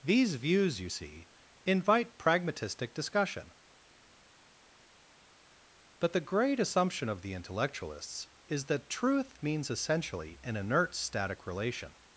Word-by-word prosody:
These 210 - +5
views, 165 - +3
you 90 - -7
see, 80 0 -8 0.4
invite 210 +5 +4
pragmatistic 160 -7 +1
discussion. 195 +7 -1 2.5
But 170 0 +1
the 180 -5 0
great 240 +9 +3
assumption 180 - +2
of 105 -4 -4
the 95 -1 -7
intellectualists 75 -4 -5 0.2
is 145 -3 -2
that 145 -2 -2
truth 265 - 0
means 150 -2 -1
essentially 120 - -2
an 115 -3 -4
inert 135 - +2
static 100 -3 -2
relation. 100 +7 -4
155 Hz, 115 wpm, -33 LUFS, -, 2.5 s, These